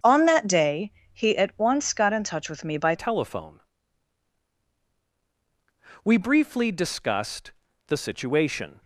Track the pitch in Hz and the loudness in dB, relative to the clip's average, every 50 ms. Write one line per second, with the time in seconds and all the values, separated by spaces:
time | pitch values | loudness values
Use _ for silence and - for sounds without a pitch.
0 | - 233 269 294 320 330 320 311 220 196 185 165 151 147 147 156 214 208 _ _ | 6 6 6 6 6 4 4 2 2 2 2 2 2 2 0 -4 -8 -10 _ _
1 | _ _ _ - 226 214 - - 196 196 _ - 214 233 269 294 - - - - | _ _ _ -2 0 0 2 2 0 -2 _ -2 0 0 0 0 -2 -4 -2 0
2 | 214 202 214 220 202 - 170 156 - - 156 - - 160 151 147 151 160 165 - | 0 0 0 -2 -4 -4 -6 -8 -8 -8 -12 -10 -8 -6 -4 0 0 0 0 0
3 | - 233 226 185 120 - - 95 80 78 73 - _ _ _ _ _ _ _ _ | -2 -2 -2 -2 -2 -4 -6 -10 -10 -10 -20 -20 _ _ _ _ _ _ _ _
4 | _ _ _ _ _ _ _ _ _ _ _ _ _ _ _ _ _ _ _ _ | _ _ _ _ _ _ _ _ _ _ _ _ _ _ _ _ _ _ _ _
5 | _ _ _ _ _ _ _ _ _ _ _ _ _ _ _ _ _ - - - | _ _ _ _ _ _ _ _ _ _ _ _ _ _ _ _ _ -20 -20 -4
6 | _ 202 233 214 175 240 285 311 294 - - 240 240 226 190 160 175 - - - | _ 4 4 4 4 2 2 2 2 0 -2 -2 -2 -2 -2 -2 -4 -4 -4 -4
7 | - 123 104 98 107 - - - _ - - _ _ _ _ _ _ _ 151 143 | -2 -2 -2 -2 -4 -6 -10 -14 _ -18 -20 _ _ _ _ _ _ _ -4 -4
8 | - 113 98 - - 123 135 151 160 143 - - 104 71 71 - _ | -4 -8 -8 -6 -6 0 0 0 0 0 -4 -8 -10 -12 -14 -20 _